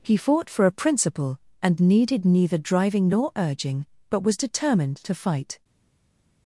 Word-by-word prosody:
He 220 -2 +2
fought 290 - +1
for 205 - +1
a 185 - +5
principle, 170 - -1 0.2
and 180 -2 +1
needed 215 +4 +4
neither 180 -1 +3
driving 185 +4 +1
nor 240 - 0
urging, 140 -6 -4 0.2
but 205 -3 -2
was 215 -1 +1
determined 225 - -1
to 190 - -4
fight. 160 -7 -5
190 Hz, 145 wpm, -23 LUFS, 165-220 Hz, 0.2 s, a